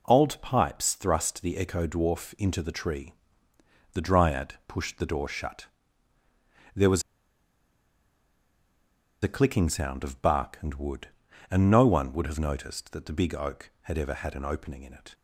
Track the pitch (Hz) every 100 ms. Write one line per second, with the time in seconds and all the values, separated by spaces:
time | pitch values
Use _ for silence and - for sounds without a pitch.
0 | - 127 151 - - 123 78 - - -
1 | 95 80 - - 90 85 90 90 82 85
2 | 82 82 - - 98 87 82 - 87 71
3 | 65 _ _ _ _ _ _ _ _ -
4 | 82 92 82 67 69 - - - - -
5 | - 76 71 - - - - _ _ _
6 | _ _ _ _ _ _ - - 98 92
7 | - _ _ _ _ _ _ _ _ _
8 | _ _ _ _ _ _ _ _ _ _
9 | _ _ 98 - 135 107 82 - 69 67
10 | 71 67 85 73 65 - 78 69 71 67
11 | - _ _ - - 92 98 110 127 80
12 | 65 71 73 76 76 71 - - - 82
13 | - 78 87 73 71 69 - _ - 78
14 | 67 69 76 73 69 76 - 67 67 65
15 | - -